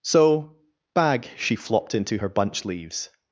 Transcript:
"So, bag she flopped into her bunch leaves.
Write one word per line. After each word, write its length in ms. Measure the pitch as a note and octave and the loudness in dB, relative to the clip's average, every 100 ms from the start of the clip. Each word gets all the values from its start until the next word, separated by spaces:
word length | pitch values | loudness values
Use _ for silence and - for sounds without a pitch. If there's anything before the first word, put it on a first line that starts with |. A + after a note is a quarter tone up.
"So, 540 | - E3 D#3 D#3 D3+ _ _ _ _ | 2 4 6 4 -2 _ _ _ _
bag 340 | - D#3 B2+ - - | 0 2 0 -4 -8
she 180 | - | -4
flopped 400 | A2+ - A2 - | -4 0 -2 0
into 240 | A2+ G2 G#2+ | -4 -2 -4
her 120 | G2 | -2
bunch 360 | G2+ G2+ - | -2 -2 -4
leaves. 460 | G2+ F2 E2 - - _ _ | -8 -10 -10 -12 -14 _ _